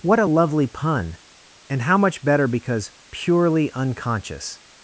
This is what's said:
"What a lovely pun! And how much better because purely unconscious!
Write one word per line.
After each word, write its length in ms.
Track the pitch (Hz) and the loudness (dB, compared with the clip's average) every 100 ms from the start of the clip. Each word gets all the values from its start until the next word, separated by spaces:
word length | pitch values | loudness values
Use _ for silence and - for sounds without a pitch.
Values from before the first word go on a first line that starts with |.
"What 180 | 170 226 | 2 2
a 60 | |
lovely 420 | 196 156 165 151 135 | 4 2 2 2 -2
pun! 520 | - 151 143 85 85 - - - - - | -2 -2 -2 -4 -10 -18 -20 -20 -20 -6
And 140 | 135 | -4
how 160 | 127 190 | 0 2
much 260 | 196 - | 2 0
better 240 | 143 143 135 | 0 2 2
because 440 | 120 - 117 98 - - | -2 -2 -4 -6 -16 -20
purely 600 | - - 175 170 160 147 | -6 0 2 4 2 0
unconscious! 880 | 131 131 120 120 110 - 71 - - - - | -2 -4 -4 -4 -4 -6 -12 -12 -16 -20 -20